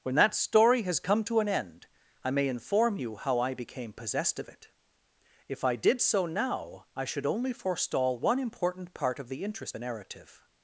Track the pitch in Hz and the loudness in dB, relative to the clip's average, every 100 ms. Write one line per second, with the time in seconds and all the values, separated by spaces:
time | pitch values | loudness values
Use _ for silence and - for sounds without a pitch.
0 | 131 135 202 - - 220 226 254 185 151 | 2 4 4 2 4 6 8 6 0 -2
1 | - 214 214 226 208 175 92 82 - _ | 2 0 2 0 2 0 -2 -12 -20 _
2 | _ _ 131 139 139 123 - 202 233 196 | _ _ -2 0 0 -2 0 2 2 0
3 | 120 104 143 123 127 127 120 - 117 - | -4 -4 0 2 0 -4 -8 -8 -10 -8
4 | 113 135 170 - - - - _ _ _ | -4 -2 -2 -4 -10 -14 -20 _ _ _
5 | _ _ _ _ - 135 131 123 175 254 | _ _ _ _ -10 -2 0 4 2 4
6 | - 202 170 170 254 131 85 95 - - | 2 0 0 -2 -2 -4 -6 -12 -12 -8
7 | 131 147 139 202 254 233 190 175 - 147 | -4 -2 0 0 -2 -2 -4 -2 0 0
8 | 131 120 151 254 254 - 175 180 180 - | 0 2 0 0 -2 -2 -2 -2 -14 -2
9 | 147 - 120 131 202 202 - 110 120 113 | -2 -2 -8 -6 -6 -6 -8 -6 -6 -6
10 | 98 98 95 - _ _ | -10 -16 -18 -20 _ _